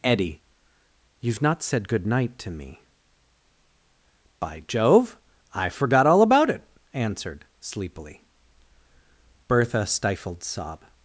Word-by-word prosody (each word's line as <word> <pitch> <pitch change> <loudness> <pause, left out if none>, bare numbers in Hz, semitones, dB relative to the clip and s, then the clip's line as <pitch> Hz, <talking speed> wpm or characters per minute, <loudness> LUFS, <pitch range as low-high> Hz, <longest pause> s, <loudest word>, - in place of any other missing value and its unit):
"Eddie, 95 -11 0 0.8
you've 120 +1 -4
not 155 +1 +1
said 120 -11 -2
good 110 -2 -2
night 120 +2 -1
to - - -10
me." 75 -5 -15 1.5
"By 80 -2 -9
Jove, 220 - +4 0.4
I - - -2
forgot 135 0 +3
all 175 +7 +7
about 270 +7 +6
it," - - -4 0.3
answered, 110 -7 -6
sleepily. 85 -6 -11 1.3
Bertha 120 -3 +2
stifled 95 -3 -3
sob. - - -9
115 Hz, 110 wpm, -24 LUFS, 90-135 Hz, 1.5 s, all